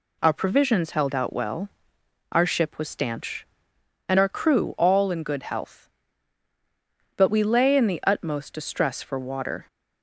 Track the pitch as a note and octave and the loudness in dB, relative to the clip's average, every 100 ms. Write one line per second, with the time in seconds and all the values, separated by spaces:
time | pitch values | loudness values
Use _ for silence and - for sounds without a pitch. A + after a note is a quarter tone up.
0 | _ _ D#3+ D#3 F#3+ A#3 C#4 G3+ D#3+ D3+ | _ _ 0 2 0 2 2 0 0 0
1 | C#3+ C#3 B2 - G#2+ C3 G3+ _ _ _ | 0 0 -2 -2 -4 -4 -8 _ _ _
2 | _ _ _ E3 F3 - D#3+ - D#3 - | _ _ _ 0 0 0 -2 -2 -10 -4
3 | B2 A#2 - - - _ _ _ _ _ | -4 -4 -8 -14 -16 _ _ _ _ _
4 | - F#3+ G3 - D#4 C4 D3+ - F3+ G3 | 0 2 2 0 2 2 0 2 2 4
5 | G3+ E3+ D3+ C#3+ - A2+ - - _ _ | 0 -4 -4 -6 -4 -6 -6 -16 _ _
6 | _ _ _ _ _ _ _ _ _ _ | _ _ _ _ _ _ _ _ _ _
7 | _ - F#3+ G#3+ G#3+ A#3 C4 C#4 A3 F3+ | _ 2 4 4 2 2 4 4 2 0
8 | - G#3 D#3+ D3 - - - - D3 - | -2 -2 -2 -4 -6 -12 -10 -2 -2 -2
9 | - C3+ B2+ C3+ - - - _ _ _ | -6 -6 -4 -6 -6 -8 -12 _ _ _